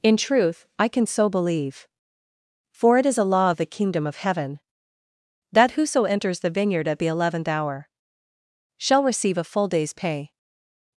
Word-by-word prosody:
In 220 0 +6
truth, 215 - 0
I 210 - +4
can 240 -1 0
so 210 0 +1
believe. 170 -8 -3 0.8
For 235 0 +4
it 260 - +3
is 270 -4 +2
a - - +4
law 190 -1 +3
of 170 - -1
the 165 - -2
Kingdom 180 -3 -3
of 145 - -6
Heaven 155 -8 -4 0.9
That 235 +2 +6
whoso 300 -6 +1
enters 195 -3 -2
the 180 - -2
vineyard 180 -3 -1
at 150 -1 -2
the 165 - 0
eleventh 170 0 -2
hour 150 -2 -4 0.9
Shall 275 +1 +3
receive 210 -7 0
a 170 - -2
full 205 +4 -2
day's 155 -4 -1
pay. 150 -5 -6
185 Hz, 170 wpm, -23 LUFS, 160-220 Hz, 0.9 s, In